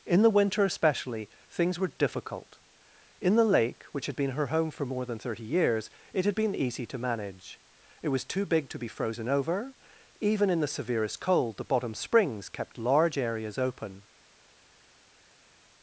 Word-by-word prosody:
In 185 +4 +5
the 230 - +8
winter 200 0 +4
especially 130 - 0 0.2
things 175 +1 0
were 190 0 -2
difficult. - - -3 0.6
In 190 +2 +3
the 230 0 +7
lake, 160 - +3
which 140 - -4
had - - -5
been 140 -2 0
her 145 +2 -1
home 160 +3 0
for 145 - -4
more 130 -1 -4
than 120 -2 -6
thirty 115 -1 -6
years, 115 -5 +1 0.2
it 185 -1 0
had 205 - +3
been 215 -1 0
easy 125 -2 -2
to 135 - -7
manage. 110 -6 -5 0.4
It - - -1
was 130 -2 0
too 195 +1 -2
big 160 -4 +2
to - - -8
be 120 - -5
frozen 115 +1 -4
over; 175 - 0 0.4
even 210 -1 +3
in 175 -2 +2
the 150 - +1
severest 115 -6 -2
cold 125 - +2
the - - -6
bottom 125 -4 0
springs 130 - +2
kept - - -8
large 145 +7 +4
areas 115 -5 -3
open. 110 -6 -4
140 Hz, 175 wpm, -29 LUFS, 115-185 Hz, 0.6 s, the